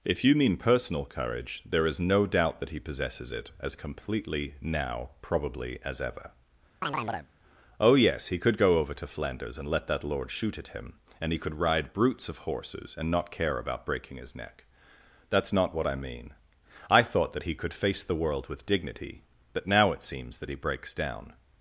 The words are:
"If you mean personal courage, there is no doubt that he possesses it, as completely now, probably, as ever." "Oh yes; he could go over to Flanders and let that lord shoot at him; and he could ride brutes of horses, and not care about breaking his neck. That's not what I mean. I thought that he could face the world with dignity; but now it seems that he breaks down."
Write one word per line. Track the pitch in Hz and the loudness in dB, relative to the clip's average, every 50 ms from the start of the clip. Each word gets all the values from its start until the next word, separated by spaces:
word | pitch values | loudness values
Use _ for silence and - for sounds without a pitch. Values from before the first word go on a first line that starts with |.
| _ | _
"If | - 90 - - | 0 0 4 6
you | 131 151 | 6 6
mean | 147 143 113 87 | 6 6 4 2
personal | 80 - 117 123 123 - - 85 73 69 | 2 4 4 4 4 4 0 -2 -4 -4
courage, | - - - 64 60 60 60 62 - - - - | -6 -6 -4 -4 -4 -4 -6 -8 -10 -12 -14 -6
there | - - 82 80 | 0 2 4 4
is | 80 73 - | 4 2 0
no | 87 90 98 101 104 | 2 4 4 4 4
doubt | 95 - 90 85 78 - - | 4 4 4 4 2 0 -4
that | - - | -8 -8
he | 78 76 | -8 -10
possesses | - - 71 65 69 64 - - 62 60 | -8 -8 -6 -4 -4 -6 -6 -8 -10 -8
it, | 65 58 64 - - - | -8 -10 -10 -12 -12 -6
as | - 69 - | -4 -4 -4
completely | - - 73 71 - - - 107 110 - - 80 73 73 71 73 - | -4 -6 -10 -10 -8 -6 -4 -4 -4 -2 -2 -4 -4 -4 -6 -8 -8
now, | - 80 80 76 69 62 60 60 62 - - _ | -6 -2 -2 -2 -2 -4 -4 -8 -8 -10 -14 _
probably, | - - 87 80 73 69 64 64 62 60 62 - - | -4 -2 -2 0 0 -2 -6 -6 -8 -8 -8 -8 -6
as | 69 65 65 | -6 -4 -4
ever." | 67 60 - - - - _ _ _ _ _ _ _ _ _ _ - - - 139 113 107 - 82 73 _ _ _ _ _ _ _ _ _ _ _ | -4 -6 -6 -10 -16 -16 _ _ _ _ _ _ _ _ _ _ -6 -4 -4 -4 -4 -4 -6 -8 -10 _ _ _ _ _ _ _ _ _ _ _
"Oh | 107 113 135 | 6 8 8
yes; | 139 113 90 67 60 - | 8 8 6 4 2 -4
he | - 92 | -4 -4
could | 85 - 117 107 - | 2 2 2 4 6
go | 104 92 87 | 6 6 6
over | 80 76 71 71 | 4 2 0 -6
to | - - | -10 -10
Flanders | - - - 76 69 64 - 65 57 62 | -10 -6 -4 -4 -4 -4 -6 -8 -10 -8
and | - 69 | -8 -4
let | 73 80 76 - | -2 -2 -2 0
that | - 76 69 - | -2 -4 -2 -2
lord | 76 73 69 64 65 | -4 -4 -4 -4 -6
shoot | - - 113 107 - - | -6 -4 -4 -4 -4 -6
at | - - | -12 -12
him; | - - - - - _ _ _ - _ | -12 -12 -12 -14 -18 _ _ _ -10 _
and | 80 80 82 | -2 -2 -2
he | 78 | -2
could | - - 78 76 | -2 -6 -2 0
ride | 85 80 80 80 73 69 _ | 2 2 2 2 0 -2 _
brutes | 98 117 131 123 - - - | 2 2 2 2 0 -6 -8
of | 80 - | -8 -8
horses, | - 82 71 60 - - - - - - - | -6 -6 -6 -6 -6 -10 -10 -10 -10 -10 -8
and | - 80 80 | -4 -2 0
not | 85 87 - - | 0 0 0 -2
care | - - - 78 69 | -4 -2 0 0 0
about | 60 58 64 60 - - | -2 -2 -4 -6 -6 -4
breaking | - 69 67 - - 67 62 | -4 -4 -4 -4 -10 -14 -12
his | 64 64 - | -12 -12 -10
neck. | 64 58 - _ - _ _ _ _ _ - - _ _ _ _ _ _ _ | -12 -14 -14 _ -20 _ _ _ _ _ -20 -20 _ _ _ _ _ _ _
That's | - 98 - - | 2 2 2 4
not | 104 98 92 - - | 4 4 4 4 0
what | 95 - | -2 0
I | 76 69 | 0 -2
mean. | 69 67 65 60 60 60 62 - _ _ _ _ _ _ _ - - - - | -2 -6 -8 -10 -10 -14 -16 -20 _ _ _ _ _ _ _ -20 -20 0 6
I | 98 120 | 6 6
thought | 117 - - 98 78 - - | 6 6 2 2 2 2 0
that | 82 - | -6 -4
he | 87 78 | -4 -4
could | - - 80 - | -4 -4 -8 -4
face | - - 101 95 - - | 0 0 0 0 0 -2
the | - 90 | -2 -2
world | 78 82 78 73 67 65 | 0 0 0 0 -2 -4
with | - 76 - - | -6 -10 -10 0
dignity; | - 101 95 76 65 57 - - 62 - - _ _ _ _ _ _ _ | 0 0 0 0 -4 -8 -10 -12 -12 -12 -16 _ _ _ _ _ _ _
but | 87 - | -6 0
now | 92 101 104 107 95 73 | 4 4 6 6 4 2
it | - - | 0 -2
seems | - - 65 64 62 62 | -4 -4 -4 -10 -10 -10
that | - - - | -10 -8 -8
he | 69 | -8
breaks | 67 - 76 67 65 - - - | -6 -4 -4 -4 -4 -6 -8 -6
down." | - 80 69 57 53 - - - _ _ _ _ _ | -4 -4 -4 -6 -8 -12 -16 -20 _ _ _ _ _